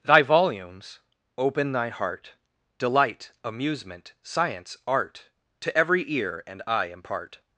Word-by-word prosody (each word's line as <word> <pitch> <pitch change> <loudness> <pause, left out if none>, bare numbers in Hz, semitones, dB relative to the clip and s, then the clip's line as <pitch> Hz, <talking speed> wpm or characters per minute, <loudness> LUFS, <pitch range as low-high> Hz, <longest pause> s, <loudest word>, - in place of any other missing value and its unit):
"Thy 155 +2 +10
volumes, 105 - +1 0.4
open 140 +2 0
thy 120 -2 -1
heart, 110 - -6 0.5
Delight, 135 +3 +2
amusement, 115 - -6
science, - - -2
art, - - -2 0.3
To - - -3
every 175 +3 +4
ear 145 - -3
and 95 0 -12
eye 115 -1 +1
impart. 90 +1 -9
130 Hz, 120 wpm, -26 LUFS, 100-150 Hz, 0.5 s, Thy